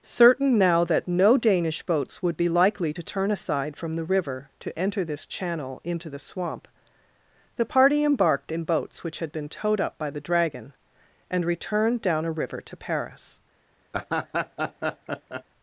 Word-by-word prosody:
Certain 250 +1 +6
now 175 -4 +5
that 175 - +1
no 190 +8 +6
Danish 180 - +2
boats 165 +2 -2
would 175 -1 +1
be 175 0 +1
likely 175 -1 +3
to 170 +3 -7
turn 195 +4 -2
aside 150 -8 -2
from 165 -1 -5
the 165 - -2
river 145 -7 -1
to - - -7
enter 195 +2 0
this 150 -2 -7
channel 155 -8 -5
into 170 -1 -4
the 140 -2 -9
swamp, 175 +4 -6 0.9
the 235 - +2
party 275 +5 +5
embarked 195 - +2
in 165 +1 -2
boats 165 0 -2
which 165 -1 -6
had 165 -3 -5
been 150 -2 -5
towed 210 +5 -1
up - - -2
by 150 -2 -3
the 150 - -7
Dragon 145 -6 -1 0.6
and 180 -1 0
returned 210 +7 0
down 165 -6 +1
a 165 - -1
river 160 -1 -4
to - - -14
Paris. - - -6
175 Hz, 160 wpm, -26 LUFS, 155-200 Hz, 0.9 s, Certain